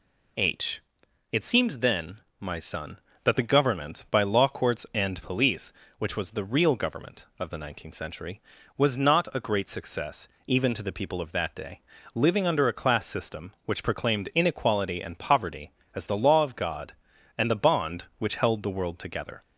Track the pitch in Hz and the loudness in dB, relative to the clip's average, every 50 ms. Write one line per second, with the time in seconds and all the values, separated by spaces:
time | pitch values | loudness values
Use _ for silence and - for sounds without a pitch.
0 | _ _ _ _ _ _ _ - 98 87 - - - - - - _ _ _ _ | _ _ _ _ _ _ _ 0 0 0 0 -2 -4 -6 -6 -8 _ _ _ _
1 | _ _ _ _ _ _ - 113 - - - 247 247 226 151 120 120 123 104 87 | _ _ _ _ _ _ -2 0 2 4 4 4 4 2 0 0 0 2 2 0
2 | 80 80 98 - _ _ _ _ 98 95 87 82 - - - 82 76 - 90 - | -4 -8 -12 -16 _ _ _ _ -6 -4 -4 -2 -2 -4 -4 -4 -8 -8 -14 -18
3 | _ _ _ _ _ 120 113 - 120 113 135 143 139 131 104 85 73 78 - - | _ _ _ _ _ 2 2 2 2 4 4 4 6 4 0 0 -6 -10 -10 -12
4 | - _ - 107 104 98 104 117 135 135 - - 131 120 117 - - - - 110 | -6 _ 2 2 2 4 4 4 4 4 2 0 0 0 2 0 -4 -4 -2 -2
5 | 98 98 95 - - - 92 95 135 135 90 - - - _ - - - _ _ | -2 -2 -4 -6 -6 -6 0 0 2 0 0 -2 -8 -12 _ -18 -20 -20 _ _
6 | 110 104 - 110 95 - - 107 98 98 117 147 175 165 131 98 92 78 - 82 | -4 -4 -2 -4 -4 -4 -4 -6 -6 -2 0 2 2 2 2 0 -2 -4 -4 -8
7 | 76 - - - - _ _ _ 92 85 - 80 76 76 73 - - 80 - - | -14 -12 -16 -18 -20 _ _ _ -6 -6 -6 -8 -8 -10 -12 -12 -14 -14 -10 -8
8 | 82 82 - - 82 85 98 - _ - - - - - _ - 139 143 123 131 | -8 -8 -8 -8 -8 -8 -10 -10 _ -20 -20 -20 -20 -18 _ 0 2 2 2 2
9 | 139 143 151 170 - - - 120 - - 107 101 95 - - - - - - - | 4 4 4 4 2 0 -6 -6 -2 0 0 0 0 -2 -4 -4 -4 -4 -2 -2
10 | 76 78 - - - _ _ _ _ - 127 131 127 123 117 104 101 101 87 - | -4 -6 -8 -10 -12 _ _ _ _ 0 0 2 2 2 0 -2 -4 -6 -6 -6
11 | 98 87 92 87 85 80 - 90 82 78 _ - 78 69 92 - _ _ - - | -6 -4 -4 -6 -6 -4 -2 -2 -2 -2 _ -10 -12 -12 -12 -16 _ _ -20 -20
12 | - - _ 117 127 165 175 208 190 175 160 147 143 123 104 - - 131 120 110 | -20 -8 _ 2 2 4 4 2 0 0 2 2 2 0 0 0 2 2 2 2
13 | - - - 98 - - - 78 78 92 _ _ _ - 101 - - - 107 - | 0 -2 -4 -4 -4 -4 -8 -8 -10 -12 _ _ _ -4 -4 -2 0 -2 -2 0
14 | - 117 110 104 95 - _ 160 170 180 - - - 123 107 101 98 87 87 90 | 0 0 0 0 -2 -2 _ 0 0 0 -2 2 0 2 2 2 0 -2 -4 -6
15 | - 82 - _ - - 143 127 107 85 71 73 71 - _ _ _ _ _ 107 | -6 -10 -12 _ 2 4 4 4 4 -4 -8 -10 -14 -16 _ _ _ _ _ -8
16 | - - 104 101 117 139 156 160 151 135 117 - 98 85 80 76 - - - _ | -2 -2 0 4 6 6 6 6 4 0 -2 -4 -4 -4 -2 -6 -10 -12 -14 _
17 | _ _ _ _ _ _ _ - 110 117 113 104 - 151 165 117 82 80 85 85 | _ _ _ _ _ _ _ -2 0 0 0 4 4 4 4 4 0 -4 -6 -8
18 | - - _ _ 110 104 - - - 117 113 107 104 104 92 95 92 87 85 - | -12 -16 _ _ -2 -2 0 2 2 2 2 2 -2 -4 -2 -2 -2 -4 -4 -6
19 | - 87 - 82 73 - 64 - _ _ _ | -12 -8 -8 -8 -8 -8 -14 -16 _ _ _